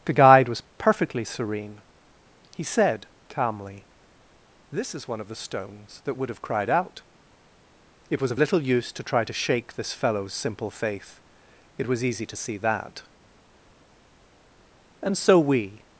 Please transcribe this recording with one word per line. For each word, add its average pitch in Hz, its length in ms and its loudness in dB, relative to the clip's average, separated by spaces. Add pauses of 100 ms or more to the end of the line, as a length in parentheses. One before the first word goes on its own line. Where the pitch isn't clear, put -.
The - 80 -2
guide 135 340 10
was 117 160 -6 (140)
perfectly 156 460 0
serene. 107 560 -8 (760)
He 170 60 -8
said, 151 420 0 (280)
calmly, 101 520 -4 (840)
"This 190 240 -8
is 143 120 -12
one 113 140 -6
of 101 60 -10
the 110 80 -12
stones 104 720 -12
that 127 120 -4
would 131 120 -4
have 113 120 -10
cried 104 280 -2
out." 170 320 -2 (1080)
It 151 120 -2
was 127 120 -2
of 120 80 -4
little 151 260 2
use 127 300 0
to - 100 -12
try 120 220 0
to - 80 -8
shake - 440 -2
this - 160 -8
fellow's 104 420 -2
simple 107 360 -6
faith - 500 -8 (580)
it 123 100 -4
was 120 140 0
easy 117 220 -4
to 104 120 -12
see 110 200 -8
that. 107 460 -4 (2000)
And 196 160 -4
so 190 200 6
we 117 460 0 (160)